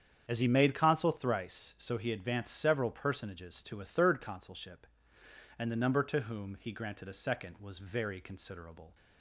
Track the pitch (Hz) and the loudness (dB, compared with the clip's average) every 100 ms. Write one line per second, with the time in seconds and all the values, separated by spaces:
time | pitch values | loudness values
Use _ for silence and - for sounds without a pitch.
0 | _ _ - 117 123 131 143 135 160 156 | _ _ -4 2 6 8 6 6 6 6
1 | 170 - 127 104 92 - - - - 117 | 2 0 0 0 -2 -10 -10 -10 -4 -2
2 | 117 107 95 120 113 - 156 147 120 - | -2 -2 -2 -2 -4 0 4 4 2 0
3 | 143 139 107 87 90 - - 104 95 - | -2 -2 -6 -10 -12 -12 -10 -10 -4 4
4 | 180 143 - 92 - 92 95 87 - _ | 4 4 -4 -10 -12 -14 -14 -16 -20 _
5 | _ _ - - - - 117 113 127 135 | _ _ -20 -20 -20 -4 -2 2 4 4
6 | 139 151 113 110 98 95 117 101 110 101 | 2 -2 -2 -6 -6 -8 -8 -6 -8 -8
7 | 95 95 - 120 92 87 101 90 95 113 | -10 -6 -2 -2 -4 -12 -14 -12 -4 -2
8 | 107 92 - 95 - 90 82 82 80 _ | -2 -6 -10 -10 -10 -10 -12 -16 -18 _
9 | _ _ | _ _